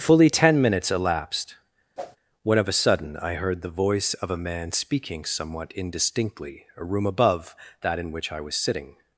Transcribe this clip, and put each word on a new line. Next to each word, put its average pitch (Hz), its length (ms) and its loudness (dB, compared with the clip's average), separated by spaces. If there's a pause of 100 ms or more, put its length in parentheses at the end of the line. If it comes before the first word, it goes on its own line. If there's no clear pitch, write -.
Fully 160 300 8
ten 160 280 6
minutes 104 300 2
elapsed, 87 680 -2 (840)
when 110 140 4
of 101 100 2
a 98 60 -2
sudden 78 420 2
I 85 200 -6
heard 90 260 -4
the 90 80 -8
voice 98 460 -2
of 90 140 -8
a 87 60 -2
man 85 380 -6
speaking 85 500 -6
somewhat 80 480 -8
indistinctly 85 960 -6 (100)
a - 80 -12
room 101 220 -2
above 95 500 2 (240)
that 85 200 -2
in 85 120 -8
which 80 220 -8
I 78 80 -10
was 76 160 -8
sitting. 73 400 -6 (220)